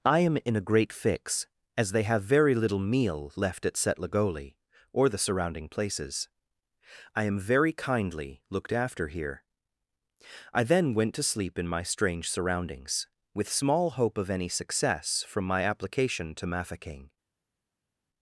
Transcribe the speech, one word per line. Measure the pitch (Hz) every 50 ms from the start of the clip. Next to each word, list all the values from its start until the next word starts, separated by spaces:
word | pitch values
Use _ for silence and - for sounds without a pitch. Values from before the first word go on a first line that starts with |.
| _
I | 123 147 170
am | 180 170 156 127 _
in | 120 110
a | 107
great | 92 - 107 110 110 -
fix, | - - - 117 85 - _ - - - - _ _ _ _ _ _
as | - 117 92
they | 98 113 104
have | 101 113 107 98
very | 101 135 147 151 147 127
little | 113 110 107 101 98
meal | 98 101 120 135 127 98 80 73 73 73 -
left | 92 101 95 - - -
at | 95 -
Setlagoli | - - 104 - - 87 82 - 104 107 101 82 73 69 69 _ _ _ _ _ - _ _
or | - 120 135 131
the | 104 95
surrounding | - - 98 92 87 85 80 78 78 78
places. | - - 107 101 - - 76 67 - - - _ _ _ _ _ _ _ _ _ _ _ _ - - - - - _
I | 110 107
am | 104 101 101
very | 95 101 127 135 156 160
kindly | 156 - - 143 131 117 101 90 82 78 71 69 67 _ _ _
looked | 95 95 - -
after | 113 120 123 127 - - 87 76
here." | 78 87 76 71 69 - _ _ _ _ _ _ _ _ _ _ _ _ _ _ _ _ - - - - - - -
I | - 120
then | 117 165 185 180 139 110
went | 107 110 110 -
to | - 147
sleep | - - 110 98 87 _ 90
in | 87
my | 85 85 85 87
strange | - - - 107 92 85 85 82 -
surroundings, | - 95 87 90 90 90 90 80 71 65 65 - - - - _ _ _ _ _ _
with | 98 104
small | - - - 139 139 147 170 180 165
hope | 120 127 120 107 -
of | 107 95 92
any | 98 92 90 87
success | - - 85 - - - - 131 95 76 - - - - -
from | - - 107 95
my | 92 95 92
application | 92 101 104 _ - 95 - 135 131 123 - - 87 80 78
to | - -
Mafeking. | 87 87 90 87 - 85 80 - 87 76 67 67 71 _ _ _ _ _ _ _ _ _ _ _ _ _ _ _ _ _ _ _ _ _ _